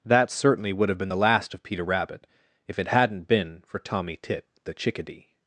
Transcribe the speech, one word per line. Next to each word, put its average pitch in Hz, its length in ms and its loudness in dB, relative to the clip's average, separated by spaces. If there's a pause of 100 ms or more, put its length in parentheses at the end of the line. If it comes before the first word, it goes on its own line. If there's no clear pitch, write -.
That 120 280 4
certainly 104 420 2
would 98 160 2
have 95 80 0
been 95 120 -6
the 95 80 -4
last 107 380 2
of 95 100 -16
Peter 87 200 -6
Rabbit 90 420 -4 (420)
if - 120 -6
it 90 80 -4
hadn't 107 400 2
been 90 380 0
for - 140 -10
Tommy 90 380 -6
Tit - 300 -8 (180)
the 95 100 -10
Chickadee. 80 540 -6 (200)